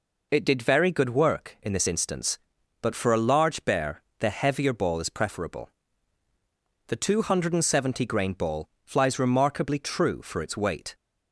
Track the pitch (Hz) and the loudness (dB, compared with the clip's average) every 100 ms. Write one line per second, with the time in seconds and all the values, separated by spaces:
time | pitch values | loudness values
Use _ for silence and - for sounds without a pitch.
0 | _ _ _ 151 143 131 - 143 180 156 | _ _ _ 0 2 2 4 4 4 2
1 | 123 120 156 98 - - 107 101 - 85 | 0 2 2 0 -8 -10 -4 -2 0 -2
2 | - 65 - - _ _ _ _ 117 - | -4 -4 -6 -6 _ _ _ _ -4 0
3 | 120 113 113 143 160 - - 92 76 - | 2 2 4 4 2 0 -2 0 -2 -8
4 | _ _ 107 - 135 139 139 117 90 82 | _ _ -4 0 0 2 -2 0 0 0
5 | 82 - 107 - 82 - - _ _ _ | -4 -2 -4 -2 -8 -10 -14 _ _ _
6 | _ _ _ _ _ _ _ _ - 147 | _ _ _ _ _ _ _ _ -8 -4
7 | - 214 180 185 170 170 - 147 131 - | 0 -2 0 0 0 0 0 0 -2 -4
8 | 123 107 95 92 85 78 78 _ - 139 | -2 0 -2 -2 -4 -4 -8 _ -4 0
9 | 135 - 127 123 139 - 147 143 - - | 0 2 2 4 2 0 -4 -4 -4 0
10 | 156 67 - 90 78 - 101 80 - - | 0 0 -6 -8 -6 -2 -2 -2 -10 -16
11 | _ _ _ | _ _ _